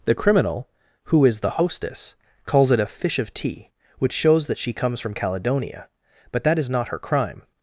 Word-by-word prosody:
The 115 - +3
criminal, 195 - +2 0.4
who 155 -4 +5
is 115 -4 +4
the - - -1
hostess, 170 0 -3 0.3
calls 135 -1 +4
it 120 - +5
a 105 - +2
fish 100 - -3
of - - -4
tea, - - -6 0.3
which 130 -2 0
shows 155 -1 +4
that - - -2
she 120 - -3
comes 120 0 -2
from 115 -3 -6
Caledonia; 120 +8 -3 0.4
but 125 -1 -3
that 160 +1 +3
is 140 -5 -1
not 125 -2 -1
her - - -6
crime. - - -2
130 Hz, 195 wpm, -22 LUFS, 120-155 Hz, 0.4 s, who